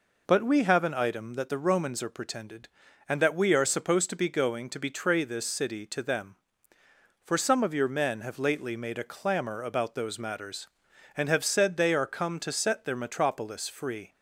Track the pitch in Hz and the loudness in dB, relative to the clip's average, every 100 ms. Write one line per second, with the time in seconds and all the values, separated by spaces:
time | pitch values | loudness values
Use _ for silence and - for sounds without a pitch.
0 | _ _ - 196 233 294 190 175 165 131 | _ _ 4 4 6 2 6 4 4 0
1 | 120 110 113 123 131 139 165 185 151 120 | 0 0 -8 -8 -4 -2 2 2 0 -6
2 | 117 - - 117 107 113 - _ - _ | -8 -8 -10 -10 -12 -18 -20 _ -20 _
3 | - 147 156 160 202 143 135 - - 180 | -4 2 2 4 4 6 4 0 2 2
4 | - 185 175 147 127 117 123 143 139 - | 2 -2 -2 2 0 -2 -10 -6 -6 -2
5 | 180 170 135 117 - - 131 110 107 - | 0 0 0 -4 -4 -4 -4 -4 -8 -8
6 | 127 120 98 98 _ _ _ _ _ _ | -2 -4 -4 -20 _ _ _ _ _ _
7 | _ _ - 165 - 254 208 151 135 139 | _ _ -2 0 4 4 2 2 0 2
8 | 143 110 120 120 139 147 123 117 117 117 | 0 -2 -8 -2 0 0 -4 -6 -6 -6
9 | - - 196 185 120 107 123 123 113 - | -8 -4 0 0 -2 -6 -2 -2 -2 -4
10 | 113 101 113 104 101 - - _ _ - | -6 -6 -8 -8 -10 -12 -14 _ _ -20
11 | - - 147 156 - - 196 170 170 160 | -12 -4 2 2 2 4 2 4 4 4
12 | 135 - 170 170 - - 214 220 - 123 | 0 -2 -4 -2 -4 -2 -2 -2 -4 -4
13 | 120 - 147 - 110 104 - - 143 110 | -4 2 0 0 -10 -8 -10 -6 -6 -6
14 | 95 _ | -10 _